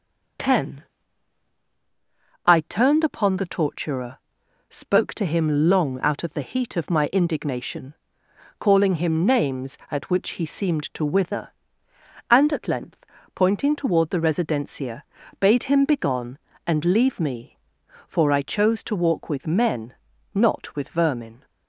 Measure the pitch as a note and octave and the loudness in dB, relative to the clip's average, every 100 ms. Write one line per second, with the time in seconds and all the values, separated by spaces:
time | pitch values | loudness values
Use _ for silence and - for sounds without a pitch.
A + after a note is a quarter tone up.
0 | _ _ _ - B3+ A#3 C3+ C3+ - _ | _ _ _ -8 0 0 0 -10 -18 _
1 | _ _ _ _ _ _ _ _ _ _ | _ _ _ _ _ _ _ _ _ _
2 | _ _ _ _ - E3+ - G3 C4 D4+ | _ _ _ _ 4 4 2 0 2 4
3 | D#4 - G3 F#3+ F3+ - D3+ - - C3 | 0 0 0 0 -4 -2 -4 -4 -6 -6
4 | B2 B2 _ _ _ _ _ - - G3 | -6 -12 _ _ _ _ _ -16 0 0
5 | - - F#3 E3 D#3 D3 D#3+ F#3 D3 B2+ | 0 -4 -2 0 2 2 2 2 0 -2
6 | D3 D3 E3 D#3 C3+ B3+ B3 F3+ - E3 | -2 -2 -4 -6 -4 -4 -2 -4 0 0
7 | D3 F#3+ F3 D#3+ D3 B2 - B2 C3 - | 2 0 0 -2 -4 -6 -8 -12 -14 -18
8 | _ _ _ _ - _ G#3+ G3 G3 E3 | _ _ _ _ -20 _ 2 4 4 0
9 | E3+ D#3+ F#3+ C4 C#3+ C3 C3 - - C#3+ | 0 2 2 2 0 -2 -8 -12 -8 -8
10 | - F#3 - - E3 - F#3+ D#3+ - - | -2 -2 -2 -6 -6 -2 -2 -2 -4 -6
11 | D3+ F3+ F#3 A2 - _ _ _ _ _ | -2 0 -2 -6 -8 _ _ _ _ _
12 | _ - _ B3 D4 - - B2+ - _ | _ -20 _ 4 4 0 -4 -4 -6 _
13 | _ - _ - F#3 G3+ C#4+ D4 B3+ E3+ | _ -20 _ -2 0 2 0 0 2 2
14 | D#3+ F3 D#3+ D#3 E3 D3 C#3+ - C3 A#2+ | 2 0 0 0 -2 -2 -4 -8 -8 -8
15 | _ _ - _ G3 A#3+ - C#4 C#4 D4 | _ _ -20 _ 2 2 2 2 2 0
16 | D3+ B2+ A#2+ C3 _ _ - D3+ E3 G3 | 0 -2 -4 -12 _ _ -2 0 2 2
17 | C4 - D#3 A#2+ B2+ _ _ _ _ - | 2 0 -4 -4 -12 _ _ _ _ -20
18 | _ - D3 C#3+ C#3 - G#3+ A3+ - F#3+ | _ 0 2 2 0 0 0 0 -4 0
19 | E3+ E3 - C#3 D#3 F3+ A#3 B2 A2+ - | 0 -2 -4 -6 -2 0 0 -2 -8 -16
20 | _ _ _ F#3+ A3 B2 - - C3+ E3 | _ _ _ 2 2 0 -8 -8 -4 0
21 | E3 A#2+ A2+ A2+ _ _ | 0 0 -8 -18 _ _